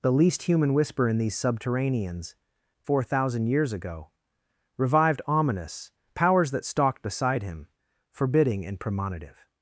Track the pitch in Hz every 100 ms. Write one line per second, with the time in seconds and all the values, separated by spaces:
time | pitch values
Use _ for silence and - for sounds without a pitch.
0 | 131 131 175 - - 170 143 139 151 -
1 | 120 113 113 - 127 117 127 123 135 123
2 | 95 87 80 - _ _ _ _ - 139
3 | 120 135 131 120 113 139 147 101 90 82
4 | 73 _ _ _ _ _ _ - 131 151
5 | 160 143 - 156 151 98 80 - - _
6 | _ - 170 185 151 131 - - 139 -
7 | 104 - 131 131 101 80 71 _ _ _
8 | _ - 135 151 139 98 87 101 110 98
9 | 98 87 78 _ _ _